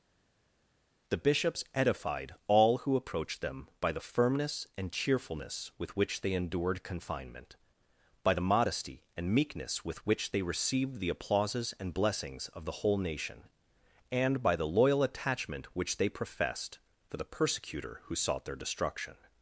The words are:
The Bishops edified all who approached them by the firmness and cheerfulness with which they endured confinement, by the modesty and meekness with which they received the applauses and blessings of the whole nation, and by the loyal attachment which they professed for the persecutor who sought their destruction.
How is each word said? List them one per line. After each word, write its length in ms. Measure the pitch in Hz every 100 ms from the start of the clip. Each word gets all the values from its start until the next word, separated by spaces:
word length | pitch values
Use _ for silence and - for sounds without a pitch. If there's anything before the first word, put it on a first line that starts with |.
| _ _ _ _ _ _ _ _ _ _ _
The 60 | 90
Bishops 440 | 139 147 170 - -
edified 580 | 127 131 104 80 71 69 - -
all 320 | 104 110 127
who 180 | 139 131
approached 460 | - 85 78 -
them 260 | 76 67 - _
by 100 | 85
the 100 | 80
firmness 640 | - - 120 139 147 - - -
and 160 | 95
cheerfulness 760 | - - 127 - 78 67 - - _
with 200 | - 98
which 240 | 101 -
they 100 | 98
endured 520 | 92 87 90 87 92
confinement, 760 | - 87 - 73 64 62 65 - _ _ _ _ _ _
by 100 | 92
the 140 | 87 90
modesty 560 | 107 110 - - 65 _ -
and 160 | 87
meekness 500 | 117 151 82 64 -
with 220 | 85 - -
which 240 | 107 -
they 120 | 101
received 580 | 87 82 - 131 135 123
the 80 | 90
applauses 640 | 80 - 101 104 123 117 -
and 160 | 92
blessings 540 | 82 104 98 76 65 -
of 140 | 95
the 160 | 78 -
whole 180 | 104 101
nation, 520 | 90 73 - - - _ _ _ _ _ _
and 280 | 127 131 135
by 140 | 107
the 120 | 85 78
loyal 360 | 90 135 143
attachment 640 | 135 - 139 127 - 71 -
which 240 | 92 90 -
they 100 | 101
professed 720 | - - - 69 - - - _ _ _
for 80 | 76
the 80 |
persecutor 760 | 76 - 156 - - 73 60 55
who 100 | -
sought 300 | - - 67
their 100 | -
destruction. 640 | 69 76 - 80 - - - _ _